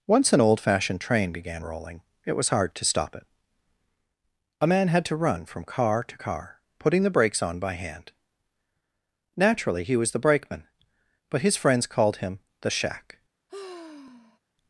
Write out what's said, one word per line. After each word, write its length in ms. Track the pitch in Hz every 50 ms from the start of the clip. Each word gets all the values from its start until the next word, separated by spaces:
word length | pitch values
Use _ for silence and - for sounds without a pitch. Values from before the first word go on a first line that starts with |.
| _
Once 260 | - 208 262 277 - -
an 80 | 147
old 200 | 113 110 110 -
fashioned 400 | - 113 98 95 - - 95 90
train 320 | - - 123 110 98 87
began 320 | 82 85 80 85 82 82
rolling, 400 | 82 82 80 80 80 82 85 82 _ _ _ _ _
it 100 | - -
was 140 | 120 127 -
hard 260 | 135 110 95 85 _
to 100 | - -
stop 300 | - - - 76 - -
it. 100 | - - _ _ _ _ _ _ _ _ _ _ _ _ _ _ _ _ _ _ _ _ _ _ _ _ _ _ _
A 60 | 151
man 220 | 160 185 190 196 175
had 160 | 160 180 170
to 100 | - 156
run 300 | 156 165 156 95 85 80
from 180 | - - 92 82
car 400 | - - - 123 107 107 117 120
to 140 | - -
car, 460 | - - 104 85 73 78 - - _ _ _ _ _
putting 240 | - 160 160 185 190
the 80 | 202
brakes 300 | 180 156 113 107 - -
on 180 | 104 87 85 90
by 140 | 98 95 92
hand. 360 | 82 92 82 76 87 - - _ _ _ _ _ _ _ _ _ _ _ _ _ _ _ _ _ _ _ _ _ _ _ _ _
Naturally, 460 | 175 185 214 226 - - - 87 90 87
he 140 | 107 131
was 140 | 117 117 110
the 80 | - 120
brakeman, 460 | - 156 147 127 - _ - 78 - _ _ _ _ _ _ _ _ _ _ _ _ _
but 120 | - 135
his 160 | 151 202 196
friends 300 | - - 147 127 123 120
called 300 | - - - 110 104 104
him 220 | - - 92 95 - _ _ _ _
the 100 | - 113
shack. 480 | - - - 90 - - _ _ - _ _ _ _ _ _ _ - 403 392 370 359 339 330 320 302 285 277 254 247 240 226 226 220 _ _ _ _ _ _